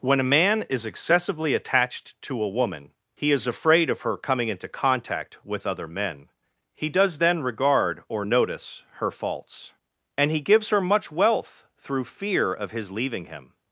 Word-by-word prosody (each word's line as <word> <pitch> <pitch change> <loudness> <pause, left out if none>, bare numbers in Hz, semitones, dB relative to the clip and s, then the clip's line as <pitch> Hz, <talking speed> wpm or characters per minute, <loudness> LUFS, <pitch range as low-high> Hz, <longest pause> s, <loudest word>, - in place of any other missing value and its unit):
"When 135 +1 +3
a - - +2
man 175 +12 +5
is 130 -4 -2
excessively 165 - +1
attached 125 -1 0
to 130 -6 -5
a 105 - 0
woman, 100 - -3 0.3
he 150 - +1
is 135 -5 +2
afraid 160 +7 +4
of - - -4
her - - -2
coming 130 -4 -1
into 100 -4 -5
contact 130 -3 -2
with - - -6
other - - -4
men; 85 -5 -5 0.4
he 155 - -4
does 185 -1 +2
then 170 -2 +3
regard 130 +3 +1
or 105 -2 -4
notice 115 +5 -1
her - - -1
faults; - - -8 0.4
and 145 +1 +3
he 155 -1 0
gives 215 +8 +4
her 205 - +4
much 200 +3 +1
wealth 195 +9 +1
through 135 -2 -4
fear 200 - -1
of 105 -3 -7
his 110 -4 -7
leaving 115 -4 -4
him." - - -15
135 Hz, 175 wpm, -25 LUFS, 115-170 Hz, 0.4 s, man